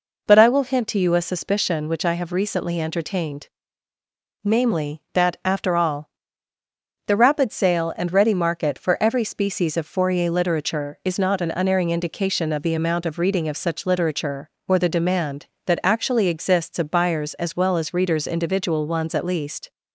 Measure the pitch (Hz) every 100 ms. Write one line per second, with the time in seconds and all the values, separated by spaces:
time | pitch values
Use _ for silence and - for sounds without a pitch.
0 | _ _ - 208 233 269 254 262 226 202
1 | 180 175 - 175 - 202 - 160 151 165
2 | 175 170 170 180 208 185 175 170 160 170
3 | 160 185 156 143 - _ _ _ _ _
4 | _ _ _ _ 196 226 247 170 147 156
5 | _ - 180 - - 190 190 175 170 147
6 | 151 _ _ _ _ _ _ _ _ _
7 | - 202 247 294 247 - 185 175 165 -
8 | 175 185 220 185 170 170 151 135 - 180
9 | 220 247 214 - 202 - 165 165 151 -
10 | 185 180 175 175 175 160 - 156 143 147
11 | 185 180 190 196 170 - 190 190 170 170
12 | 180 - 196 - 160 151 165 160 165 170
13 | 165 160 180 170 156 143 175 - - 180
14 | 165 - 156 139 139 _ - 185 175 170
15 | 175 185 151 139 - _ - 175 180 226
16 | - 240 185 160 - 180 - - 151 175
17 | 175 160 151 - 165 - 185 175 156 180
18 | 180 156 - 165 160 190 185 156 151 165
19 | 160 151 170 180 147 - - _ _